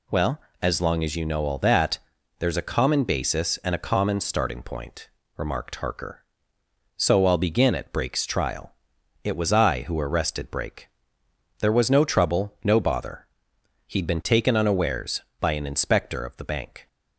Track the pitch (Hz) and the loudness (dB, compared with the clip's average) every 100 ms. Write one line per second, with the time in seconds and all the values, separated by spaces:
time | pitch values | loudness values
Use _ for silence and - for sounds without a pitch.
0 | _ 95 95 151 _ _ 90 87 85 85 | _ 0 0 0 _ _ -2 2 0 2
1 | 80 80 80 76 73 71 107 107 80 - | 0 -2 -2 0 -2 0 2 4 2 -4
2 | _ _ _ _ 85 82 - - 131 147 | _ _ _ _ -2 -2 -2 0 2 2
3 | 110 71 64 78 85 - 92 87 - 107 | 0 -2 0 -2 -2 -4 -4 -4 0 0
4 | 98 101 - - 64 60 - 60 57 - | 2 -2 -2 -4 -4 -6 -8 -10 -10 -16
5 | - _ _ - 78 67 - - 62 - | -20 _ _ -8 -4 -4 -8 -6 -6 -6
6 | 50 - _ _ _ _ _ _ _ - | -12 -12 _ _ _ _ _ _ _ -6
7 | - 104 92 87 85 95 131 78 - - | 2 4 6 4 0 2 2 2 -4 -4
8 | 64 - - 95 71 52 - _ _ _ | -4 -6 -4 -2 -2 -4 -14 _ _ _
9 | _ _ - 80 85 104 104 65 65 78 | _ _ -6 -2 2 4 4 2 -4 -2
10 | 71 82 80 - 65 67 55 - - _ | 0 0 -2 -6 -6 -6 -8 -12 -20 _
11 | _ _ _ _ _ _ 107 113 120 139 | _ _ _ _ _ _ 2 2 4 4
12 | 151 - 85 87 101 _ 101 110 82 64 | 4 2 2 2 -2 _ 2 4 4 -2
13 | 53 - _ _ _ _ _ _ _ 98 | -6 -14 _ _ _ _ _ _ _ -4
14 | 85 82 - 117 127 113 107 95 76 62 | -2 -2 2 2 4 2 2 2 0 -2
15 | 52 - _ _ 82 76 71 71 - 107 | -6 -10 _ _ -2 -2 -4 -4 0 0
16 | - 67 60 - - 76 57 - - _ | 0 -8 -8 -10 -8 -8 -8 -18 -20 _
17 | _ | _